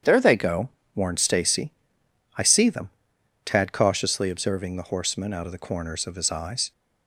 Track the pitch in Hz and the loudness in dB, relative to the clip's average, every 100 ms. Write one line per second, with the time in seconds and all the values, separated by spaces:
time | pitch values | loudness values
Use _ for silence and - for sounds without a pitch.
0 | - 233 233 110 90 85 120 _ _ - | 6 6 6 4 2 -2 -4 _ _ -4
1 | 90 85 - 90 85 - 151 _ _ _ | -2 0 0 2 2 -2 -4 _ _ _
2 | _ _ _ - - - 233 - 90 _ | _ _ _ -2 2 4 4 0 -10 _
3 | _ _ _ _ - 104 95 - 104 92 | _ _ _ _ 0 0 0 2 2 2
4 | 98 - 95 87 - 95 92 92 - 92 | -2 -2 -4 -2 -2 -2 -4 -8 -6 -6
5 | 87 - 101 92 85 90 - 92 82 80 | -4 -4 -6 -6 -8 -10 -8 -6 -6 -8
6 | - 87 82 80 85 123 - _ _ _ | -8 -4 -4 -4 -6 -6 -8 _ _ _